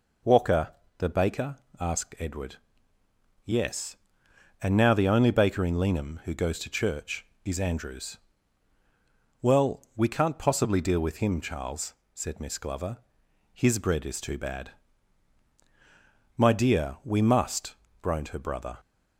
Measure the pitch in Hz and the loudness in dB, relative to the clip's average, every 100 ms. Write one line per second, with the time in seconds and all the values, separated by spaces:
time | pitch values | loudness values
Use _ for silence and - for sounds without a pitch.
0 | _ _ 110 123 - 85 80 _ _ _ | _ _ 4 4 6 0 0 _ _ _
1 | 90 92 95 - 135 135 _ - 87 80 | -2 0 0 -2 -8 -10 _ -8 -4 -4
2 | - - 80 73 65 - _ _ _ _ | -6 -10 -10 -8 -12 -14 _ _ _ _
3 | _ _ _ _ - 117 82 - - - | _ _ _ _ -4 -2 -2 -6 -12 -16
4 | _ _ _ _ _ _ 98 101 117 104 | _ _ _ _ _ _ 2 6 6 6
5 | 95 110 120 110 101 101 87 87 98 82 | 4 6 6 6 2 2 0 2 2 0
6 | 71 80 - 78 85 78 - - 110 73 | -4 -10 -10 -4 -2 -2 -8 -4 -2 -4
7 | - - _ _ 98 87 92 82 71 64 | -8 -12 _ _ -6 -2 -2 -2 -6 -12
8 | - - _ _ _ _ _ _ _ _ | -14 -16 _ _ _ _ _ _ _ _
9 | _ _ _ _ 120 135 135 - _ - | _ _ _ _ 4 4 4 -2 _ 0
10 | 117 - 160 - - 135 110 95 90 87 | 0 2 -2 0 -2 0 2 2 2 2
11 | 80 - 107 85 - 76 64 73 - _ | 0 -2 -2 -2 -4 -10 -10 -10 -12 _
12 | _ - 85 73 71 - 76 67 90 117 | _ -10 -10 -8 -10 -8 -8 -6 -8 -10
13 | _ _ _ _ _ - 123 110 92 80 | _ _ _ _ _ 0 0 2 0 -2
14 | 69 - - 71 69 65 65 - _ _ | -2 -10 -8 -8 -6 -8 -12 -20 _ _
15 | _ _ _ _ _ _ _ _ _ _ | _ _ _ _ _ _ _ _ _ _
16 | _ _ _ - 117 107 127 95 71 67 | _ _ _ 2 4 4 2 2 0 -10
17 | - 104 110 123 - - - - _ _ | -4 2 4 2 0 -8 -10 -20 _ _
18 | 92 80 73 76 71 64 64 64 _ _ | -4 -4 -6 -10 -8 -8 -10 -14 _ _
19 | _ | _